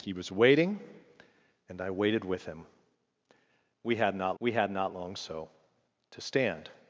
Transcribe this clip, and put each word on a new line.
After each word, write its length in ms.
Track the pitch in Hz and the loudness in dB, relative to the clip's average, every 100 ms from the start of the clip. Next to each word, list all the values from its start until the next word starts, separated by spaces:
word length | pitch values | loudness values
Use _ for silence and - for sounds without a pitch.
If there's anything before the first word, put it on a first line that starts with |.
He 100 | 101 | -8
was 180 | 90 90 | -8 -6
waiting, 480 | 95 120 143 175 208 - - - - - _ _ _ - | 4 8 8 4 -2 -8 -18 -20 -20 -20 _ _ _ -16
and 120 | 90 | -8
I 100 | 92 | -6
waited 340 | 95 104 110 | 2 2 2
with 200 | 95 90 | 0 -4
him: 200 | - 80 80 _ _ _ _ _ _ _ _ _ _ _ | -4 -12 -16 _ _ _ _ _ _ _ _ _ _ _
we 140 | 117 113 | -2 2
had 180 | 104 | 2
not 240 | 95 95 92 | 2 -2 0
we 140 | 120 | 0
had 180 | 113 101 | 0 0
not 240 | 98 95 | 0 -4
long 220 | 92 90 98 | -4 -10 -10
so 340 | - 80 80 _ _ _ _ _ _ | -10 -10 -10 _ _ _ _ _ _
to 100 | - | -14
stand. 480 | - 139 120 80 76 - | -2 0 0 -2 -12 -20